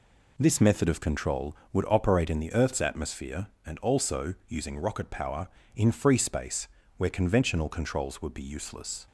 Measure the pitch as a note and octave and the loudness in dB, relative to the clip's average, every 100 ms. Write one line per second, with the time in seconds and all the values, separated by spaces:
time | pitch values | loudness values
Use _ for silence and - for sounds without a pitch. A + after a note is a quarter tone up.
0 | _ _ _ - D3+ - G#2 G2+ E2+ D#2+ | _ _ _ 2 2 6 6 6 2 0
1 | F2 D2 E2+ C2+ C#2+ - _ F#2+ - A2 | -2 0 0 -2 -4 -10 _ -2 4 2
2 | A2 F#2 D#2+ D#2 D#2+ A2 C3 - D2+ D2 | 6 4 4 -2 0 2 2 2 -2 -2
3 | D2+ - C2 D2 G2+ _ - D#2 A2 G2+ | -8 -8 -8 -8 -8 _ -12 -6 0 0
4 | - C2+ D2 F#2+ _ D#2+ C#2+ C#2+ F#2+ - | 0 -2 -4 -8 _ -8 -6 -4 -4 -4
5 | - - C2+ D2 F#2 - _ - A2 A2+ | -8 -6 -6 -6 -8 -14 _ 2 2 4
6 | C#3+ B2+ - - B1+ - - - _ _ | 4 4 2 -4 -6 -8 -10 -18 _ _
7 | F2+ - F2+ A2+ C3+ F2 D2+ - D2 D2+ | -2 0 2 4 2 0 -2 -4 -4 -4
8 | C#2 - D2+ C#2+ C2+ D2 - - - - | -6 -6 -8 -8 -8 -8 -10 -12 -12 -12
9 | - | -12